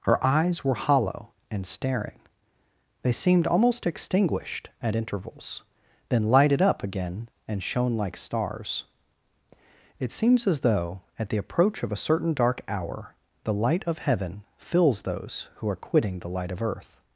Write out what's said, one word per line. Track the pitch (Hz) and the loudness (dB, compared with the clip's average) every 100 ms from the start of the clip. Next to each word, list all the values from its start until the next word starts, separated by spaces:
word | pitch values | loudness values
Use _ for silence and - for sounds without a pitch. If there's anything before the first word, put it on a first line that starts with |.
Her | - 110 | 4 4
eyes | 135 147 175 170 | 4 2 2 0
were | 135 123 - | -2 -2 2
hollow | 139 101 - - _ _ | 2 2 -4 -14 _ _
and | 104 | -6
staring. | 92 - 131 127 - - _ _ _ _ _ _ _ _ | -4 -4 -2 -2 -4 -12 _ _ _ _ _ _ _ _
They | 165 | -2
seemed | - 185 180 | 2 4 4
almost | 160 180 240 233 | 4 4 2 2
extinguished | - - - 190 190 95 - - - _ | -4 -4 0 2 2 0 -4 -12 -12 _
at | 113 | -2
intervals, | 110 110 101 95 - - - _ _ _ _ _ | -2 -2 -6 -8 -12 -12 -12 _ _ _ _ _
then | 117 107 | 0 4
lighted | 131 147 139 | 6 6 4
up | 190 - | 2 0
again | 101 95 90 92 117 _ - | -4 -4 -4 -6 -10 _ -6
and | 104 | -6
shone | - 127 123 113 | -2 -2 0 0
like | 98 - | -2 -4
stars. | - 117 98 - - - - _ _ _ _ _ _ _ _ _ _ _ | -4 -2 -4 -6 -8 -8 -10 _ _ _ _ _ _ _ _ _ _ _
It | 127 | -6
seems | - 226 247 214 | 0 4 4 4
as | 156 | 2
though, | 123 101 85 95 _ - | 2 2 0 -8 _ -8
at | 107 | -4
the | 107 | -2
approach | - - 202 - | -2 2 2 0
of | 107 | -6
a | 104 | -4
certain | - 160 170 | 0 0 0
dark | 147 123 127 - | 2 2 0 -6
hour, | 101 - - - _ _ _ | -6 -4 -8 -12 _ _ _
the | - | -4
light | 104 117 156 | 0 2 0
of | - 160 | -2 -4
heaven | - 107 90 98 - _ | 0 0 -2 -8 -16 _
fills | - 175 165 110 | -2 4 4 2
those | - 90 117 - - - | -4 -6 -8 -10 -12 -6
who | 107 | -4
are | |
quitting | 95 - 165 113 90 | -4 0 0 0 -6
the | 87 | -6
light | 90 90 | -4 -4
of | 92 | -4
earth. | 113 95 - _ _ | -4 -4 -10 _ _